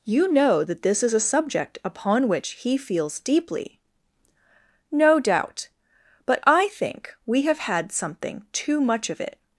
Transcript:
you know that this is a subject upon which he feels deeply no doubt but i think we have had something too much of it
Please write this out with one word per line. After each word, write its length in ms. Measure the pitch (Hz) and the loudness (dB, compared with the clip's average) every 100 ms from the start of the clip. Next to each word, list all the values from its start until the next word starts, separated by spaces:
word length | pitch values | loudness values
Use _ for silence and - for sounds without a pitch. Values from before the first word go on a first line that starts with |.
you 280 | - 233 381 | 0 0 4
know 320 | 285 277 165 | 4 4 2
that 180 | 160 170 | 0 -2
this 220 | 185 208 | 0 0
is 100 | 240 | 0
a 60 | 220 | 0
subject 580 | - 277 311 - 143 - | 2 0 0 -4 -6 -8
upon 440 | 190 - 202 226 262 | -10 -6 0 0 2
which 240 | 165 - | -2 -4
he 260 | - 247 262 | -8 -4 -4
feels 420 | - 175 151 - | -2 -4 -4 -6
deeply 600 | - 311 330 151 - _ _ _ _ _ _ _ _ _ _ _ _ | 0 0 0 -8 -8 _ _ _ _ _ _ _ _ _ _ _ _
no 280 | 294 311 311 | 2 4 4
doubt 500 | 233 170 - - - _ _ _ _ _ - | 2 0 -2 -10 -16 _ _ _ _ _ -2
but 140 | 254 - | 2 4
i 220 | 330 403 | 4 2
think 460 | - - - - - | -4 -8 -8 -18 -14
we 180 | - 254 | -2 0
have 160 | 294 302 | 0 -2
had 320 | - 175 170 | -2 -4 -4
something 540 | - 160 - - - - | -6 -8 -6 -8 -10 -10
too 300 | - - 302 | -8 -2 0
much 280 | 254 226 - | 2 0 -4
of 120 | 160 | -6
it 180 | - - _ | -8 -10 _